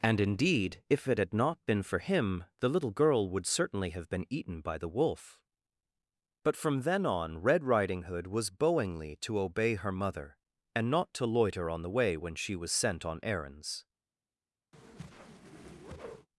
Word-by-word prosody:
And 110 -1 +5
indeed, 100 - +2
if - - +2
it - - +3
had - - 0
not 125 +10 +1
been 105 -3 +2
for 95 - -1
him 100 - 0
the 125 - +3
little 130 -5 +1
girl 125 -4 +4
would 95 -1 -3
certainly 95 0 +1
have 85 -1 -10
been 90 -1 -4
eaten 85 -4 -6
by - - -5
the 85 - -7
wolf. - - -2 1.0
But 150 0 +3
from 145 -4 0
then 185 +6 +1
on 80 - -2
Red 145 - +5
Riding 100 -8 +2
Hood 85 0 -7
was 110 +2 -1
bowingly 95 - 0
to 110 -2 -2
obey 110 +5 +1
her 100 -1 -4
mother, 95 -7 -5 0.4
and 115 0 +1
not 175 +6 +1
to 125 - -1
loiter 105 -7 +1
on 85 0 -5
the 85 - -6
way 125 -7 +2
when 85 +1 -8
she 100 +5 -4
was 85 -2 -6
sent 100 -9 +2
on 80 0 -5
errands. 75 -9 -5
100 Hz, 170 wpm, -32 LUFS, 85-120 Hz, 1.0 s, And